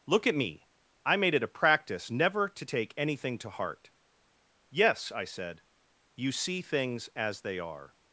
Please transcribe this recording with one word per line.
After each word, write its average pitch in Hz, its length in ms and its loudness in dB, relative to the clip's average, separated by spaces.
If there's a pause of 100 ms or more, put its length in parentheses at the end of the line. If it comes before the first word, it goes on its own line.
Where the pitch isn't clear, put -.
Look 202 220 4
at - 80 2
me. 107 320 -2 (380)
I 156 100 4
made 185 180 4
it 123 100 4
a 110 40 -2
practice 151 640 2
never 190 360 2
to - 180 -12
take 123 340 -2
anything 139 420 -2
to 113 100 -10
heart." - 420 -6 (800)
"Yes," 190 420 2
I 98 140 -6
said, 85 360 -8 (540)
"you 131 160 -2
see 180 300 -4
things 127 540 -2
as 107 260 -2
they 95 180 -4
are." 76 360 -10 (180)